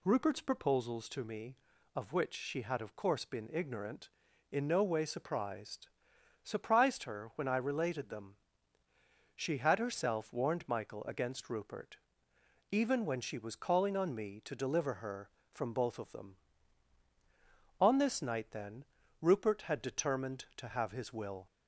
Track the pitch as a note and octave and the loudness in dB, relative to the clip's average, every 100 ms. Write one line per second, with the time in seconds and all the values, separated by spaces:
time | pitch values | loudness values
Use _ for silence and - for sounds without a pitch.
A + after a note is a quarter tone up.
0 | F3+ B3 D#4 D4+ - C4 C#3+ C3 A#2 A#2 | 6 4 4 0 -2 0 2 2 0 -6
1 | - - A2 A2 A#2 C3 _ _ _ - | -6 -6 -6 -8 -10 -14 _ _ _ -8
2 | - F3 - - - C#3 A2 B2 A2 - | -2 0 0 -4 -6 -6 -2 -4 -4 -2
3 | G3 C#3+ - A#2+ G#2+ E3 D#3+ A2+ G#2 D#3 | 0 0 -2 -6 -4 -4 -4 -4 -6 -8
4 | - _ _ _ _ C#3+ C#3+ F3 G#3 D#3+ | -14 _ _ _ _ -2 2 2 2 0
5 | D#3 E3+ - C3+ G2+ G2 G#2 - - _ | 0 -6 -4 -2 -2 -6 -12 -16 -18 _
6 | _ _ _ _ - G#3 - A3+ C4 - | _ _ _ _ -6 -6 4 6 6 2
7 | - G#2 A2+ - C3+ C3 C3 C#3+ E3+ D3+ | -8 -8 -8 -4 0 2 0 0 0 -2
8 | G#2+ G#2+ G2 G2+ _ _ _ _ _ _ | -6 -10 -10 -18 _ _ _ _ _ _
9 | _ _ _ - - C#3 C#3+ G3 A#3+ - | _ _ _ -8 -4 2 4 4 2 -2
10 | C3 A2 - A#2+ C3+ E3+ - A#2 G#2+ G#2+ | 0 -2 -4 0 0 0 0 -2 -2 -8
11 | - A#2+ B2 C3 - A2+ - G#2+ - - | -6 -4 -4 -4 -6 -6 -6 -12 -12 -20
12 | _ _ _ _ _ _ _ G#3 A3+ B3+ | _ _ _ _ _ _ _ 0 2 2
13 | F#3+ C3 - B2+ A2 - - F3+ G3+ G3 | 2 -2 -2 -6 -8 -8 2 4 4 0
14 | F#3 A2+ G#2 G#2 - C3 C3 D#3+ C#3 G2 | -2 -2 -6 -8 -10 -4 0 2 0 -4
15 | A2+ G2 G2+ _ _ - B2 A2+ A#2+ A#2 | -6 -8 -12 _ _ -6 -2 2 0 -2
16 | G#2+ A#2 G2+ F#2 _ _ _ _ _ _ | -10 -12 -14 -20 _ _ _ _ _ _
17 | _ _ _ _ _ - _ _ G3 C4+ | _ _ _ _ _ -20 _ _ 6 8
18 | C#4+ - C3 A2+ - G#2+ G2+ A2+ - _ | 4 2 -2 -2 -4 -8 -8 -10 -16 _
19 | _ _ D#3+ G3 A3 - - D3 B2+ - | _ _ 6 6 6 0 -2 -2 0 -2
20 | D3+ C3 C3 C3 - - A#2 B2 A2 A2+ | 0 0 0 -6 -10 -12 -6 -2 -2 -2
21 | A2 A2+ G2+ F#2+ F#2 _ | -6 -6 -4 -6 -10 _